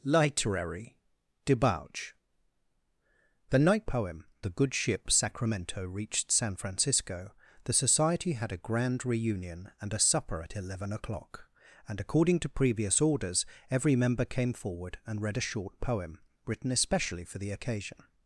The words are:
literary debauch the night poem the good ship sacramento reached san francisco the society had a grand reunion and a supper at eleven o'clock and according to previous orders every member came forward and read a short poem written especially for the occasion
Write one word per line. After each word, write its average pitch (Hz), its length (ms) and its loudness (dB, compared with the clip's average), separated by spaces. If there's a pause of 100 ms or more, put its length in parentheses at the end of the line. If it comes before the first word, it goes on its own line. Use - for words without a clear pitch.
literary 113 920 2 (480)
debauch 113 680 2 (1400)
the 131 80 6
night 190 280 6
poem 90 420 -2 (120)
the - 80 -4
good 135 240 2
ship - 380 -2
sacramento 104 760 0
reached 98 460 -6
san 104 260 2
francisco 95 800 -2 (300)
the 117 100 -2
society 160 580 2
had 113 180 -4
a 90 120 -8
grand 123 420 0
reunion 98 760 -2
and 101 140 -6
a 87 60 -4
supper - 420 0
at 82 160 -10
eleven 95 340 -6
o'clock - 600 -10 (360)
and 101 140 -6
according 165 380 4
to - 240 0
previous 110 360 2
orders 123 460 2 (240)
every 131 260 4
member 123 300 2
came 123 300 -2
forward 90 500 -8
and 107 160 -6
read 107 160 -2
a 117 120 -2
short 98 320 -8
poem 87 420 -2 (240)
written 120 240 -4
especially 104 540 0
for - 120 -14
the 101 140 -6
occasion - 560 -6 (200)